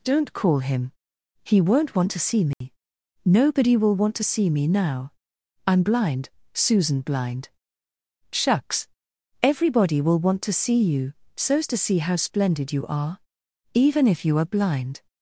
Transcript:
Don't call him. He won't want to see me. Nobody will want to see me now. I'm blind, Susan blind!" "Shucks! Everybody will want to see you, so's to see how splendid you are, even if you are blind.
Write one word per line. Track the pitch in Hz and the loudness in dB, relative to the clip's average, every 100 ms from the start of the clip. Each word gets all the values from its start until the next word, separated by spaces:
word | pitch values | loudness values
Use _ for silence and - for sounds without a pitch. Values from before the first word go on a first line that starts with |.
Don't | - 294 302 | 0 0 -2
call | - 190 139 | -2 0 0
him. | 131 127 127 _ _ _ _ _ | 0 -4 -4 _ _ _ _ _
He | - 202 | 0 2
won't | 170 262 320 | 4 2 0
want | 185 185 | -2 -2
to | 170 | -2
see | - 226 | -2 0
me. | 156 139 127 _ _ _ _ _ | -2 -4 -10 _ _ _ _ _
Nobody | 180 196 285 285 240 240 | 2 4 4 2 2 4
will | 208 | 2
want | 196 208 | 2 -2
to | 214 | -2
see | 208 - 190 | -6 0 0
me | 147 147 | 0 0
now. | 196 175 131 135 _ _ _ _ _ - | 0 0 -4 -8 _ _ _ _ _ 0
I'm | 185 | 2
blind, | 185 233 196 131 135 _ - | 2 0 0 -2 -6 _ -12
Susan | - - 220 151 135 | -6 0 2 2 -2
blind!" | 135 135 123 123 - _ _ _ _ _ _ _ _ | -2 -4 -4 -8 -12 _ _ _ _ _ _ _ _
"Shucks! | - - 175 _ - - _ _ _ _ _ | -4 0 -2 _ -8 -8 _ _ _ _ _
Everybody | 269 294 330 240 185 147 | 0 2 0 2 2 2
will | 151 170 | 2 2
want | 180 190 | 0 -2
to | - | -4
see | 185 - 240 | -6 0 0
you, | 196 139 131 - - - | 2 0 -4 -10 -20 -10
so's | - 285 311 | -2 -2 -2
to | 233 | -4
see | - 180 | 0 -2
how | 156 | 0
splendid | 180 - 202 196 147 135 | -4 -4 -2 0 -2 -2
you | 143 127 | -4 -4
are, | 147 147 185 _ _ _ _ _ | -4 -6 -8 _ _ _ _ _
even | 240 277 294 254 | 2 2 4 2
if | 170 | 2
you | 160 151 | 2 0
are | 165 | 0
blind. | 208 202 139 127 135 _ _ | 0 0 -2 -4 -10 _ _